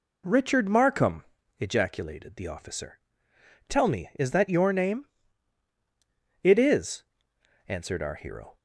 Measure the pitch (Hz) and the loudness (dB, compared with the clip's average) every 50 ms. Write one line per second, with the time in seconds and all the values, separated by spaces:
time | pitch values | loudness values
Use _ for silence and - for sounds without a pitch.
0 | _ _ _ _ - 175 214 269 262 - 285 254 208 190 208 233 254 277 262 - | _ _ _ _ -4 2 2 2 2 2 0 0 2 2 2 4 4 4 4 2
1 | 123 98 82 - - _ _ _ _ _ _ _ 117 98 - 117 95 90 - - | 0 0 0 -4 -16 _ _ _ _ _ _ _ -8 -2 0 0 0 0 -4 -10
2 | 90 78 76 76 - - - - 92 80 78 78 - - - - - - - _ | -10 -10 -10 -14 -16 -16 -14 -10 -10 -10 -10 -12 -14 -12 -12 -12 -12 -14 -18 _
3 | _ _ _ _ _ _ _ _ _ - _ _ _ _ - 277 285 208 127 90 | _ _ _ _ _ _ _ _ _ -20 _ _ _ _ 0 2 2 2 0 -2
4 | 76 - _ - 139 127 - 175 202 196 180 165 185 196 196 190 185 190 214 262 | -6 -12 _ -4 -4 0 2 0 2 2 2 2 2 2 2 0 -2 -2 -4 -6
5 | 285 _ _ _ _ _ _ _ _ _ _ _ _ _ _ _ _ _ _ _ | -10 _ _ _ _ _ _ _ _ _ _ _ _ _ _ _ _ _ _ _
6 | _ _ _ _ _ _ _ _ - 175 196 214 254 294 262 104 80 - - - | _ _ _ _ _ _ _ _ 4 4 6 6 6 4 2 2 -2 -6 -12 -14
7 | _ _ _ _ _ _ _ _ _ _ _ _ _ - 98 90 - - 95 82 | _ _ _ _ _ _ _ _ _ _ _ _ _ -8 -8 -8 -6 -6 -6 -4
8 | 80 73 73 - - - 52 55 53 - _ _ | -4 -6 -8 -8 -12 -12 -12 -12 -16 -18 _ _